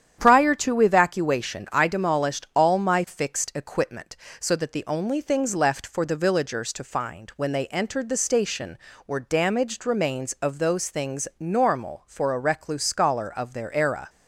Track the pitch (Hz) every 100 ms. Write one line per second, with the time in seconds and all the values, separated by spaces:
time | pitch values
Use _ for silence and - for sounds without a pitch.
0 | _ _ 240 254 294 285 - 233 214 185
1 | 175 190 156 131 - 92 98 139 165 190
2 | 180 151 143 - - - 160 190 196 180
3 | 180 - 139 - - 147 - - 139 117
4 | - - - - - 165 156 151 - 156
5 | 208 294 294 269 262 190 143 139 - -
6 | 160 151 180 185 139 117 113 - 135 135
7 | 120 87 110 - 143 139 131 165 220 269
8 | 233 254 - 240 202 - 98 - - -
9 | - 139 123 160 180 220 247 - 247 233
10 | 151 131 131 - 147 143 165 180 - 156
11 | 135 135 - _ 160 214 254 139 98 80
12 | _ - 139 127 143 156 - 147 - -
13 | 160 123 104 - 123 127 113 151 151 92
14 | 131 _